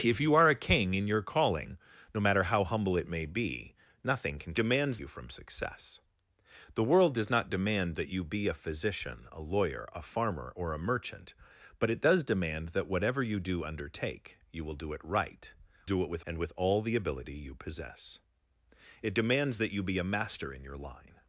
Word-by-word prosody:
If 120 +2 +4
you 150 +1 +4
are 160 +1 +10
a 155 - +6
king 95 -7 +3
in 100 +1 0
your 110 +1 +2
calling, - - +1 0.4
no 105 - 0
matter 100 -1 +5
how 100 +3 +3
humble 95 -1 0
it - - -1
may 80 -2 -4
be, 85 - -4 0.3
nothing 70 0 -1
can 85 +2 -10
demands 125 +3 +3
you 70 - -10
from - - -14
success. - - -5 0.8
The 110 - +3
world 170 +3 +6
does 110 -1 -1
not 120 -2 +3
demand 95 -4 0
that - - -3
you 95 0 -2
be 100 +5 -3
a - - +1
physician, 80 +5 -3
a 80 - -14
lawyer, 95 +7 -1
a - - -10
farmer, 60 +2 -3
or 85 -3 -4
a - - -6
merchant; 80 - -3 0.5
but 115 - +3
it 115 - -1
does 185 -1 +6
demand 80 - -1
that 90 +3 -2
whatever 125 +8 +1
you 105 -3 -2
do 90 -2 -3
undertake, 75 -2 -7
you 80 -1 -8
will 75 0 -8
do 75 +1 -8
it - - -9
right, - - -2 0.3
do 95 -1 +1
it - - -3
with 85 0 -7
and 85 - -6
with 85 +1 -4
all 95 +3 +3
the 115 +1 0
ability 70 - -4
you 70 -2 -12
possess. - - -5 0.8
It 110 -3 -2
demands 125 +3 +3
that 110 -2 0
you 100 -1 -2
be 95 0 -1
a 90 +1 -2
master 105 -7 0
in 65 0 -15
your 70 +1 -12
line. 70 -2 -15
95 Hz, 205 wpm, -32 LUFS, 80-110 Hz, 0.8 s, are